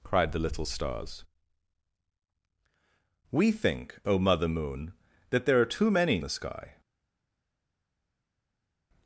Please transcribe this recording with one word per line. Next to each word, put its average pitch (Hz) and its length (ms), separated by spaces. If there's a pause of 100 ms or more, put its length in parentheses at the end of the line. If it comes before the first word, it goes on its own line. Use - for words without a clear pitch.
cried 87 280
the 82 80
little 78 260
stars.'' 64 600 (2000)
We 202 200
think, 73 520
O 101 140
Mother 90 300
Moon, 78 460 (360)
that 123 160
there 131 160
are 117 140
too 220 160
many 175 320
the 71 60
sky." - 460 (2250)